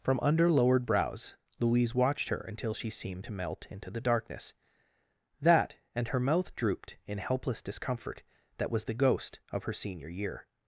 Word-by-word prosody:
From 130 -1 +2
under 165 +4 +5
lowered 130 -4 +5
brows - - 0 0.2
Louise 120 0 +3
watched 130 +3 +2
her - - -1
until 110 0 -4
she 115 - -4
seemed 95 -1 -4
to 120 - -8
melt 90 -3 -5
into 100 +1 -11
the 115 - -5
darkness. 120 -1 0 0.9
That - - +6 0.2
and 120 -1 -2
her 130 - +1
mouth 160 +8 +1
drooped 105 -6 -2
in 105 0 -5
helpless 130 +1 -2
discomfort 120 +5 -4 0.4
that - - -1
was 110 -2 -1
the 115 - -3
ghost 130 +1 +2
of - - -4
her - - -2
senior 90 -5 -4
year. 100 +4 -6
120 Hz, 175 wpm, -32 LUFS, 105-130 Hz, 0.9 s, That